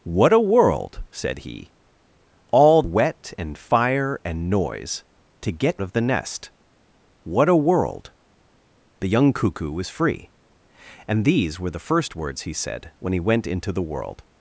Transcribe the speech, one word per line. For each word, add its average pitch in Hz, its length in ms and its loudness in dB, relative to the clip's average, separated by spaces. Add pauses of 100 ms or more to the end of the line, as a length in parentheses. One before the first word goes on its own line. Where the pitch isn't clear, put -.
"What 95 300 4
a 226 60 6
world," 190 720 2
said 67 280 -6
he. - 340 -14 (800)
"All 151 300 8
wet 160 540 -2
and 78 220 -8
fire 135 680 0
and 85 240 -4
noise 73 560 -2 (380)
to 101 100 -4
get 127 300 -2
of 95 140 -6
the 117 80 2
nest. - 480 -4 (760)
What 110 240 2
a 180 80 4
world!" 143 560 0 (880)
The 98 80 -4
young 127 240 4
cuckoo 85 400 -2
was 90 160 -6
free, - 440 -4 (760)
and 107 160 0
these 101 340 2
were 90 120 -4
the 80 180 -12
first 165 260 -2
words 73 280 -8
he 80 100 -8
said - 460 -10
when 92 160 -4
he 90 60 0
went 110 260 0
into 90 260 -4
the 92 100 -2
world. 69 400 -8 (180)